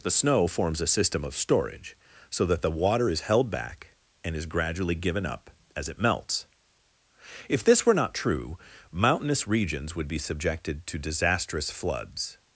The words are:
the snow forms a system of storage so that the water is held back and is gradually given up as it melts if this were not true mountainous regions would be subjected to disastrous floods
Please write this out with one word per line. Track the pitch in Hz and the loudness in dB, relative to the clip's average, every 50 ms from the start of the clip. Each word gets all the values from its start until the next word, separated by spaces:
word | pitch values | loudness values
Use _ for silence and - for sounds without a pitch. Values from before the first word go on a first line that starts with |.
the | - 92 | 0 0
snow | - - - 147 139 110 87 | 0 2 2 4 4 4 4
forms | 85 - - 95 82 80 78 | 2 2 0 0 0 0 0
a | 82 | 0
system | - - 110 98 - - 78 73 | 0 2 2 2 2 0 -2 -4
of | 69 67 | -4 -4
storage | - - - 143 101 65 53 - - - - - _ _ - - - - _ | -6 2 4 4 2 2 -2 -8 -12 -16 -18 -20 _ _ -20 -20 -20 -16 _
so | - - 101 | -2 0 2
that | 85 87 - | 2 2 2
the | - 82 | 2 0
water | 82 80 87 98 110 120 123 107 | 0 2 2 2 2 2 2 0
is | 80 - | 0 -2
held | - - 107 117 135 110 | 0 4 4 4 4 2
back | 87 62 57 58 - - - - _ _ _ _ _ _ - | -2 -6 -6 -8 -12 -16 -18 -20 _ _ _ _ _ _ -6
and | 85 80 | -6 -4
is | 78 82 | -4 -6
gradually | 80 80 85 82 82 82 90 95 85 87 | -2 -2 -2 -2 0 -2 -2 -2 -2 -2
given | 82 90 90 82 101 95 | 0 -2 -2 0 0 -2
up | 78 62 - _ - - _ _ _ _ | -4 -6 -8 _ -20 -20 _ _ _ _
as | 73 71 - | -8 -8 -8
it | - - | -4 0
melts | 104 117 98 - - - - - - _ _ _ _ _ _ _ _ _ _ _ _ _ _ _ - - - - - | 2 2 2 0 -2 -4 -6 -6 -6 _ _ _ _ _ _ _ _ _ _ _ _ _ _ _ -20 -18 -18 -18 -4
if | - 147 - - | -2 -2 2 6
this | - 247 233 - | 6 6 6 6
were | 240 220 | 4 4
not | 175 120 - - | 4 2 0 -2
true | - - 120 82 67 58 62 80 - - - - - - - | -2 0 0 0 0 -2 -8 -10 -12 -14 -20 -20 -20 -20 -10
mountainous | - 87 107 123 151 - - 147 143 - - | 0 2 4 4 4 2 0 -2 -2 -2 0
regions | 101 107 117 104 82 76 69 69 76 - | 0 0 0 2 0 -2 -6 -6 -6 -6
would | 82 78 | -6 -4
be | 71 82 | -4 -4
subjected | 80 - - 82 76 80 85 80 80 - 85 76 78 - | -4 -4 -4 -6 -2 -2 -2 -2 -2 -4 -6 -6 -6 -8
to | - - | -8 -8
disastrous | 78 73 78 76 - 87 85 90 90 - - - 78 - - | -6 -4 -4 -2 0 2 2 2 0 -2 -4 -4 -4 -4 -6
floods | - - - 87 69 58 55 - - - - - - _ _ _ _ | -8 -4 -4 -4 -4 -4 -6 -10 -8 -8 -8 -8 -10 _ _ _ _